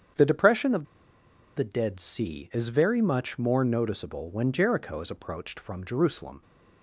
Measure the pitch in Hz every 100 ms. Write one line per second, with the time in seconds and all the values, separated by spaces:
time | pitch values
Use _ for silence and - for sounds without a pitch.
0 | _ - 143 - 196 233 269 202 143 _
1 | _ _ _ _ _ - 113 120 110 92
2 | - - 101 73 - 117 117 123 180 240
3 | 208 127 - - 120 127 127 117 113 107
4 | 78 76 80 101 127 131 202 220 - 78
5 | 82 80 - 78 - - - 92 90 123
6 | 165 - 67 67 _ _ - _